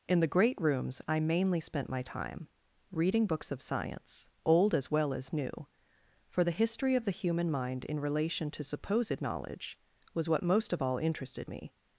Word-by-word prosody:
In 180 -1 +5
the 165 - +4
great 215 - +4
rooms 140 -5 0
I 155 0 +2
mainly 170 +3 +2
spent 150 -3 -4
my 130 -1 -2
time, 150 +5 -7 0.4
reading 190 +6 +3
books 160 -5 -3
of 140 -2 -4
science, - - -5 0.2
old 175 +6 +6
as 140 -3 +1
well 150 -2 +2
as 130 0 -6
new; 145 -5 -4 0.6
for 180 - +2
the 175 - +1
history 230 +8 +2
of 250 -2 +1
the 200 - +2
human 170 -3 0
mind 130 -3 -2
in 150 0 -3
relation 150 +1 -1
to 150 - -6
supposed 200 - -1
knowledge - - -5 0.3
was 165 -1 -1
what 160 +1 +2
most 185 +3 +3
of 175 - -1
all 130 -1 +1
interested 155 -3 -3
me. - - -10
160 Hz, 185 wpm, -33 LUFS, 145-180 Hz, 0.6 s, old